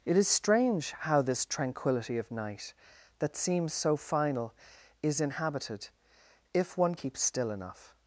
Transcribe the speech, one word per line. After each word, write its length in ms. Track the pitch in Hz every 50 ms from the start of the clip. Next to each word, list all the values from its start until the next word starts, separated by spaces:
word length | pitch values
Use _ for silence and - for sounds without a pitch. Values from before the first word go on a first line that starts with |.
| _
It 140 | - 170
is 100 | 190 202
strange 640 | - - - - 202 208 233 254 254 220 165 143 -
how 300 | - - - 160 156 143
this 240 | 131 127 131 123 -
tranquillity 720 | _ - - 139 127 127 - - 143 131 120 113 - 120
of 140 | 117 113 -
night, 420 | 117 113 107 104 104 - - - - _ - - - - - _ _ _
that 160 | 151 147 -
seems 380 | - - 185 180 175 170 156 -
so 220 | - - 160 151
final, 580 | 143 - - 165 147 151 147 135 123 117 117 _ _ - - - - - - _ _ -
is 180 | 151 143 147
inhabited, 680 | 156 143 139 - 160 160 143 135 - - 110 101 - - _ _ _ _ _ _ - - _ _ _ _ -
if 240 | 175 185 - -
one 180 | 180 180 175
keeps 280 | 175 - - 135 - -
still 300 | - - - 135 123 110
enough. 460 | 104 98 92 90 - - - - _ _ _